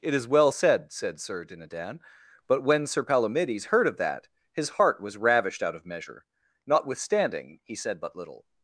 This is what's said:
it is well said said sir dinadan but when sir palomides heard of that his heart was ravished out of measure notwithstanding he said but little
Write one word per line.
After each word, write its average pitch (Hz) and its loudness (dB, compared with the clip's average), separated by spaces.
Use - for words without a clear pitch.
it 156 -2
is 127 -2
well 147 6
said 127 2
said 87 -8
sir 113 -10
dinadan 85 -12
but 135 2
when 147 2
sir 139 -2
palomides 123 0
heard 220 4
of 117 -2
that 76 -4
his 151 -6
heart - 2
was 101 -10
ravished 110 2
out 85 -2
of 80 -18
measure 82 -12
notwithstanding 131 -2
he 113 -12
said 101 -6
but - -10
little 80 -14